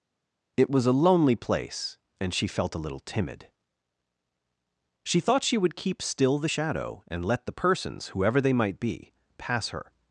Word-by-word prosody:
It 130 +1 +5
was 135 -3 +3
a 125 - +6
lonely 155 -3 +6
place, - - -4 0.2
and 90 -2 -3
she - - +1
felt - - -3
a 80 - -6
little 70 -3 -8
timid. - - -6 1.5
She 175 - +2
thought 240 +9 +3
she 240 - +3
would 180 -6 +1
keep 185 0 -4
still 135 +1 +2
the 160 +2 -2
shadow 155 -1 -3
and 85 +1 -6
let 120 +6 -1
the - - -9
persons, 185 0 0
whoever 95 +8 +1
they 135 0 +3
might 110 -6 +1
be, 115 -3 -6 0.2
pass - - -2
her. - - -10
135 Hz, 170 wpm, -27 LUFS, 110-175 Hz, 1.5 s, a